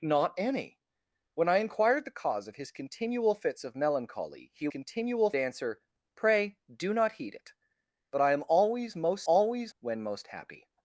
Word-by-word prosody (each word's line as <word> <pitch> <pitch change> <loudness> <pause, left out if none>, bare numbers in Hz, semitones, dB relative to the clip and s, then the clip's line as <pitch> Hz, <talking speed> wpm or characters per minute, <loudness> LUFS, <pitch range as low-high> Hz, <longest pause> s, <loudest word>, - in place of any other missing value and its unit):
"Not 150 -2 +2
any. 255 +7 -3 0.6
When 170 - +2
I 180 +2 +6
inquired 220 +6 +3
the 275 - -10
cause 105 - -3
of 110 - -14
his 140 -2 -11
continual 230 - -1
fits 205 - -4
of 130 -1 -10
melancholy, 140 - -3
he 150 - -5
continual 225 - -1
answer, 130 -2 -3 0.4
'Pray, 205 -2 +3 0.2
do 185 - -2
not 220 -1 +3
heed 290 - -11
it! 485 -3 -19 0.6
But 140 0 +1
I 140 0 +6
am 145 +1 +1
always 215 +6 +3
most 170 +2 -1
always 215 +7 +3
when 115 -2 -5
most 105 -1 -7
happy.' - - -15
195 Hz, 165 wpm, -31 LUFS, 140-230 Hz, 0.6 s, I